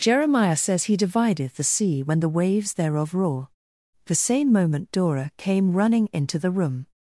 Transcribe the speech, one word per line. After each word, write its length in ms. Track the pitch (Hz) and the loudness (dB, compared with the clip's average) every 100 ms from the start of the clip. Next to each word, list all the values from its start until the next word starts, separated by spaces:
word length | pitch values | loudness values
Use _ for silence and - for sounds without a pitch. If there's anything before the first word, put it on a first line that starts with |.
Jeremiah 540 | 226 254 302 269 196 | 2 2 2 2 2
says 300 | 160 - 180 | 2 0 -2
he 120 | - 202 | 0 0
'divideth 600 | 190 233 233 160 131 - | 0 0 0 0 -4 -4
the 60 | |
sea 380 | 143 - 202 139 | -2 0 0 0
when 200 | 139 160 | 0 0
the 60 | 160 | 0
waves 460 | 165 180 202 202 | 0 0 0 -2
thereof 400 | - 160 151 151 | -4 -2 -2 -2
roar.'" 360 | 180 185 131 135 _ _ _ _ _ | -2 -2 -4 -8 _ _ _ _ _
The 100 | - | -4
same 360 | 165 - 254 285 | -2 0 0 4
moment 400 | 214 170 147 - | 4 2 -2 -4
Dora 380 | 190 180 135 143 - | -2 0 0 -6 -6
came 360 | 196 190 190 | -2 0 2
running 360 | 180 220 233 214 | 2 2 2 0
into 280 | 170 139 160 | -2 -4 -2
the 100 | 180 | -2
room. 380 | 185 160 127 135 _ | -2 -2 -4 -10 _